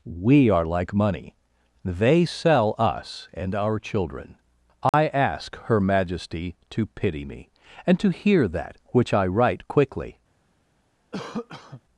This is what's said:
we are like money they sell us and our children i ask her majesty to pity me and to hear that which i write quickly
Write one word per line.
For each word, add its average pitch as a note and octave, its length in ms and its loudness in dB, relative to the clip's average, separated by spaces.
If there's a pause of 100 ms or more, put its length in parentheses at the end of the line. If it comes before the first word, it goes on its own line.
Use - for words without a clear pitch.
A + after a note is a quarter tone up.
we A2+ 440 4
are E2+ 160 4
like F2 300 -4
money G2+ 400 0 (500)
they A2+ 400 2
sell C#3+ 560 2
us - 560 -4
and F#2 180 -6
our G#2 280 -2
children E2 560 -6 (440)
i D3+ 280 0
ask B2+ 540 -2
her A2 180 2
majesty F2+ 760 -2 (160)
to A2 160 -4
pity D#2 380 -4
me C2 260 -16 (340)
and F3+ 140 4
to G3+ 120 2
hear F3 360 2
that D2+ 320 -6 (140)
which B2 200 2
i G2+ 140 2
write G2+ 400 0
quickly - 520 -2 (1800)